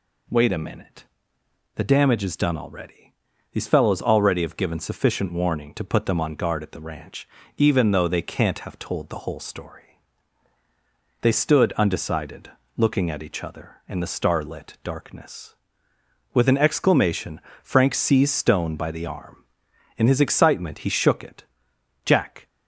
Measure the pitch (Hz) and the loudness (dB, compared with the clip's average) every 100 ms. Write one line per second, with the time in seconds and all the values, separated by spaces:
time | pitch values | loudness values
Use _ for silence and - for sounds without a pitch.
0 | _ _ _ 120 120 85 80 80 - - | _ _ _ 2 2 0 -4 -12 -20 -20
1 | _ _ _ _ _ _ _ - 104 139 | _ _ _ _ _ _ _ -6 2 4
2 | 139 113 98 - 90 80 73 - 82 _ | 4 2 -2 -2 -2 -2 -8 -14 -16 _
3 | _ _ _ _ _ 110 - 147 113 92 | _ _ _ _ _ -8 0 2 4 2
4 | - 110 101 90 80 - 92 82 - - | 2 4 4 2 -2 -4 -4 -4 -6 -2
5 | 123 - 92 87 90 80 73 - - 110 | -2 0 -4 -2 -2 -2 -6 -12 -2 -2
6 | 104 87 80 76 85 80 76 78 80 76 | 0 -2 -2 -4 -4 -4 -8 -12 -12 -12
7 | 78 - - - - - 147 131 107 98 | -14 -18 -18 -20 -20 2 4 4 4 2
8 | 87 87 - - 107 90 - - - 85 | 2 0 -2 0 0 -2 -10 -14 -8 -8
9 | 76 - - 73 - - - - _ _ | -6 -8 -8 -8 -10 -14 -16 -20 _ _
10 | _ _ _ _ _ _ _ _ _ _ | _ _ _ _ _ _ _ _ _ _
11 | _ _ 117 - - 143 113 - 104 90 | _ _ 0 0 2 4 4 2 0 0
12 | - 82 73 - - - _ - 110 - | -2 -4 -4 -14 -20 -20 _ 0 0 2
13 | 87 76 78 - - - - - - 92 | -2 -4 -10 -10 -12 -12 -20 -20 -10 -6
14 | 85 - 95 85 76 76 - - - 80 | -6 -2 0 0 -4 -12 -16 -12 -10 -10
15 | - - - - - _ _ _ _ _ | -12 -18 -18 -20 -20 _ _ _ _ _
16 | _ _ _ 127 120 135 151 - 190 165 | _ _ _ 2 2 4 2 2 2 4
17 | 92 - - 80 - - _ 135 131 - | 2 -2 -10 -14 -16 -20 _ 4 4 0
18 | - 135 143 - - 98 82 78 82 80 | 2 4 4 2 2 2 0 -2 -4 -4
19 | 82 73 - - _ _ _ _ _ - | -8 -10 -14 -20 _ _ _ _ _ 0
20 | 113 131 143 - 160 104 85 - 101 - | 2 2 0 4 4 4 -4 -6 -6 0
21 | 143 - - - _ _ _ _ _ _ | 0 0 -6 -20 _ _ _ _ _ _
22 | - 107 - - _ _ | 0 0 0 -18 _ _